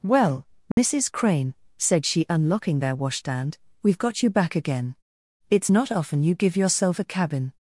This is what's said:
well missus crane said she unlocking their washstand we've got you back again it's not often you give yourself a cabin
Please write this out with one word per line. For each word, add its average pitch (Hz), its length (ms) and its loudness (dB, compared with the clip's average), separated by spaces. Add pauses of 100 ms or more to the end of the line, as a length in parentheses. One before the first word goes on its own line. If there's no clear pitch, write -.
well 190 440 2 (200)
missus 254 420 0
crane 143 440 0 (240)
said 165 300 0
she 160 200 0
unlocking 160 520 0
their 131 160 -2
washstand 135 640 -6 (240)
we've 202 160 2
got 240 240 -2
you 233 80 2
back 185 240 0
again 131 400 -4 (560)
it's 202 180 2
not 226 240 2
often 147 320 -2
you 170 120 2
give 185 200 0
yourself 190 440 0
a 196 40 -4
cabin 147 480 -4 (220)